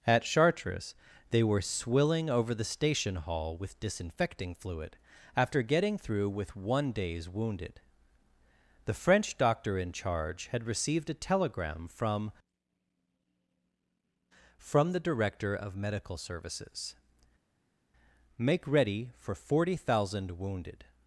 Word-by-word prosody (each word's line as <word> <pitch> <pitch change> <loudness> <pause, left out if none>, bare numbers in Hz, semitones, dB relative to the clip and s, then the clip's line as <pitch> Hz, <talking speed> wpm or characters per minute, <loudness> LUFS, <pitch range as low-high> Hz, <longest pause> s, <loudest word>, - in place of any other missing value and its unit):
At 115 0 +7
Chartres 155 +9 +3 0.3
they 115 -1 +5
were 105 -2 +3
swilling 145 - +3
over 120 -1 +2
the 115 -1 -3
station 135 -3 +1
hall 80 -1 -4
with 95 +3 -10
disinfecting 90 - -4
fluid 80 -3 -9 0.4
after 125 +3 +4
getting 175 - +2
through 100 - -1
with 100 -1 -6
one 130 +8 0
day's 85 -6 -5
wounded. 100 -3 -5 1.1
The - - -1
French 200 +3 +4
doctor 115 -3 +2
in 90 -1 -3
charge 90 0 -4
had 120 -2 -4
received 150 +8 0
a 160 - -2
telegram 95 - -1
from 105 +1 -2 2.3
from 150 +3 +3
the 180 - 0
director 110 - 0
of 100 -1 -6
medical 100 -2 -5
services: 65 - -8 1.4
"Make 155 +9 +2
ready 125 -5 +3
for - - -7
forty 170 +5 +2
thousand 100 - 0
wounded." 95 -8 -8
110 Hz, 115 wpm, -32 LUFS, 95-145 Hz, 2.3 s, At